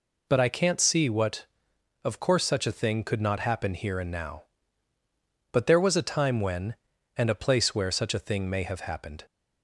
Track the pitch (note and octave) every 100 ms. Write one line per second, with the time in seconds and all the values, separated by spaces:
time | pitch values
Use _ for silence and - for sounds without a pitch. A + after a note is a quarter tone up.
0 | _ _ _ C3 B2 - F3 F3 - E3+
1 | C#3+ G#2+ G#2+ - - _ _ _ _ _
2 | A#2 A2 - F3+ - C3+ A#2+ - A2+ A2
3 | - A2 G#2 G2+ A#2+ A#2 G2+ F2+ G#2 F#2
4 | F2+ F2 D#2 D2+ _ _ _ _ _ _
5 | _ _ _ _ _ B2 C3+ E3+ F#3+ F3+
6 | - - C#3 A#2+ G2 F2+ G2 - _ _
7 | _ - A#2 G#2+ - B2+ - G#2+ F#2 -
8 | A2+ G#2 - G2+ F#2+ F#2+ F2+ F#2 - E2
9 | D#2 D2+ - _ _ _